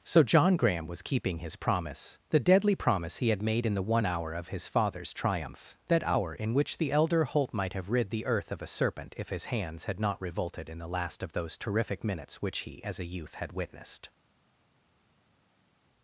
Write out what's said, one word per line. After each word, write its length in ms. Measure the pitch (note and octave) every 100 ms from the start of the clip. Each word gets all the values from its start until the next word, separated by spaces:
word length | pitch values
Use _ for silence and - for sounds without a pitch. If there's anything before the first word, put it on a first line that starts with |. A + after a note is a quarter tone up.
So 200 | - F3
John 340 | C3 D#3+ E3+ F3+
Graham 300 | A#2 E2+ D#2+
was 160 | F2
keeping 360 | - C3 - E2+
his 160 | E2
promise, 600 | - - F#2+ E2 D2 - - _
the 100 | D#3
deadly 360 | A#2+ F#3+ G3+
promise 420 | - - F#2+ F2 -
he 120 | A#2
had 140 | G2+
made 240 | A2 A2+ A#2
in 80 |
the 80 | G2
one 220 | G2 A2+
hour 280 | G2 F2 D#2+
of 140 | E2+ F2
his 180 | F#2
father's 480 | - A#2+ G#2+ F2 E2
triumph, 640 | - A2 F#2 C#2 A1+ - - -
that 140 | E3
hour 300 | E3+ C#3+ F2
in 220 | D#2+ G#2+
which 240 | B2 D3 -
the 120 | C#3+
elder 320 | C#3+ D#3 E3
Holt 280 | D3 D3+ C3+
might 200 | G#2 F#2+
have 180 | G2 F2+
rid 180 | B2 G#2
the 160 | A2
earth 260 | B2+ A2 -
of 120 | F#2
a 100 | -
serpent 400 | - B2 - D2+
if 140 | - G#2
his 160 | F2+
hands 400 | - A#2 E2+ E2
had 140 | - G2
not 200 | G#2 F#2+
revolted 500 | F2+ F2 F2 - D#2+
in 100 | E2
the 80 | E2
last 340 | F2+ F2 -
of 120 | F2+
those 240 | - E2 -
terrific 460 | - G2+ A2+ G2
minutes 380 | G#2+ F2 - -
which 180 | G2 -
he 240 | - C#2
as 160 | G#2 F#2
a 60 |
youth 300 | F2 F2+ D2+
had 180 | - E2
witnessed. 560 | F2+ F2 G2 - - - _ _ _ _ _ _ _ _ _ _ _ _ _ _ _ _ _ _ _